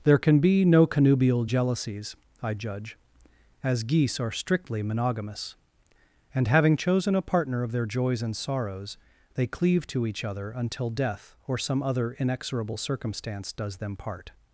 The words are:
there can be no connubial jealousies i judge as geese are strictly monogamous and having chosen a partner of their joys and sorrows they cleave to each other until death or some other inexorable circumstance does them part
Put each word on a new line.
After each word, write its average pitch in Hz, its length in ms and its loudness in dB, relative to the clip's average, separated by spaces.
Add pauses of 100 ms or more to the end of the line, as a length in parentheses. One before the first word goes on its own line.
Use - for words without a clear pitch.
there 147 140 8
can 151 220 6
be 190 260 4
no 165 220 8
connubial 131 580 4
jealousies 117 720 -4 (260)
i 110 120 -4
judge 104 420 -8 (680)
as 127 220 -2
geese 139 340 0
are 113 140 -4
strictly 120 500 -4
monogamous 110 720 -4 (800)
and 127 140 2
having 156 300 6
chosen 190 360 0
a 190 80 0
partner 131 420 -2
of 113 80 -6
their 120 120 -2
joys 123 380 -2
and 110 120 -4
sorrows 101 600 -6 (400)
they 127 100 0
cleave 175 420 0
to 120 180 -2
each 110 180 -6
other 101 280 -6
until 120 380 -6
death 113 460 -6 (100)
or 127 120 -4
some 135 240 -2
other 127 360 -2
inexorable 123 600 -4
circumstance 107 760 -8
does 104 240 -8
them 101 220 -8
part 95 340 -12 (220)